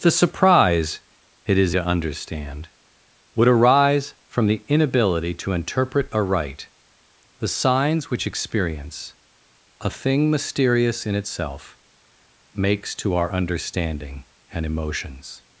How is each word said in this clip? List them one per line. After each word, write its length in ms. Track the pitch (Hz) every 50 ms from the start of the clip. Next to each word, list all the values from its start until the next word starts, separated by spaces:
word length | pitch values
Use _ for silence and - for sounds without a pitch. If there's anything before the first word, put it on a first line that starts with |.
The 80 | - 175
surprise, 920 | - - 175 175 - - 190 190 185 151 110 92 85 85 80 78 - - _ _ _ _ _ _ _ _ _
it 140 | - 98 95
is 160 | 98 87
to 140 | 87 92 85
understand, 800 | 87 90 87 80 78 73 - - - 85 78 73 69 71 73 80 - _ _ _ _ _ _ _ _ _ _ _ _ _
would 100 | 113 117
arise 680 | 123 123 117 117 123 135 143 143 139 143 147 139 - - _ _
from 200 | _ - - 110
the 180 | 101 110 104 -
inability 680 | - 143 156 160 135 123 127 113 98 87 82 80 87 87
to 180 | - - 101 92
interpret 600 | 87 85 - - 127 131 127 - 139 131 - -
aright 540 | 110 101 92 95 85 76 69 69 - - - _ _ _ _ _ _ _ _ _ _ _ _ _ _
the 80 | 113
signs 600 | 98 - - - 135 127 131 139 151 160 160 139 -
which 180 | 127 - -
experience 840 | 101 - - - - - 107 92 82 78 76 73 76 - - - - - _ _ _ _ _ _ _ _ _ _ _ _ _
(a 100 | - 98
thing 400 | - - - 131 135 143 151 151
mysterious 760 | 151 143 - - - - 135 123 120 120 120 120 113 - -
in 100 | 107 101
itself) 640 | 101 101 - - - 82 71 69 69 - - - _ _ _ _ _ _ _ _ _ _ _ _ _ _ _ _
makes 400 | 101 98 98 104 98 - - -
to 180 | - - 104 90
our 180 | 87 87 85
understanding 920 | 95 92 92 82 87 82 - - - 92 85 80 78 71 76 71 69 67 - _ _ _ _ _
and 140 | - 85 80
emotions. 760 | 78 78 80 78 76 76 - - 73 65 67 - - - - _ _ _ _